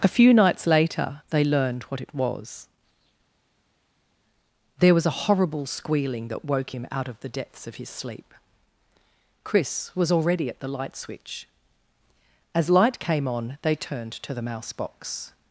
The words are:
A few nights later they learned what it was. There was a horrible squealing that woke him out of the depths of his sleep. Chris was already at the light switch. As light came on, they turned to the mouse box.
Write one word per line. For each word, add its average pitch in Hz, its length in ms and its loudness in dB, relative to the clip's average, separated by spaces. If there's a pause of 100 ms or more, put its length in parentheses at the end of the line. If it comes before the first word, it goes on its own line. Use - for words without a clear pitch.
A 196 40 4
few 240 260 8
nights 202 320 4
later 156 640 2
they 151 140 2
learned 135 400 0
what - 180 -8
it - 120 -14
was. 113 560 -6 (2000)
There 180 160 8
was 165 100 2
a 156 60 2
horrible 156 560 0
squealing 135 640 -4
that - 180 -6
woke 135 280 -2
him 123 200 -6
out 135 160 -4
of 120 120 -12
the 135 80 -10
depths - 380 -10
of 113 100 -12
his 117 140 -12
sleep. - 440 -12 (1080)
Chris - 540 -2
was 175 160 2
already 165 360 2
at - 120 -10
the 135 80 -8
light 135 280 -8
switch. - 520 -14 (1040)
As 160 160 2
light 202 300 4
came 147 260 -2
on, 120 360 -4
they 160 120 2
turned 120 380 -8
to - 200 -12
the 120 100 -6
mouse 117 300 -8
box. - 600 -10 (160)